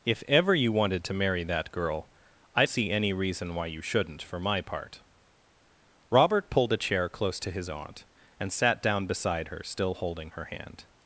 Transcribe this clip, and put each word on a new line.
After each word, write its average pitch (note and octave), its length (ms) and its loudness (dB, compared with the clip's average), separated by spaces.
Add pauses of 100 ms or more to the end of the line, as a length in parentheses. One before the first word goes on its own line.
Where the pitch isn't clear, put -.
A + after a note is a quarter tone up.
"If A2+ 220 0
ever F3 280 6
you B2 160 4
wanted G2 340 2
to - 80 -4
marry F#2+ 300 0
that E2 280 -2
girl, D#2 380 -4 (460)
I B2+ 120 6
see G#2+ 220 0
any G#2 220 2
reason F#2 420 -2
why E2+ 120 -4
you D#2+ 160 -8
shouldn't, D#2+ 400 -2
for - 160 -10
my F#2+ 220 0
part." - 420 -10 (1080)
Robert F3 400 6
pulled A#2+ 220 4
a A2+ 40 2
chair F#2 320 0
close F#2+ 320 -4
to G2+ 100 -6
his F2+ 180 -6
aunt, D2+ 360 -12 (340)
and G2 140 -4
sat - 300 2
down G2+ 240 0
beside F2 420 -2
her, E2 160 -12
still F#2 300 -2
holding E2 360 -6
her D#2+ 160 -12
hand. - 380 -14 (220)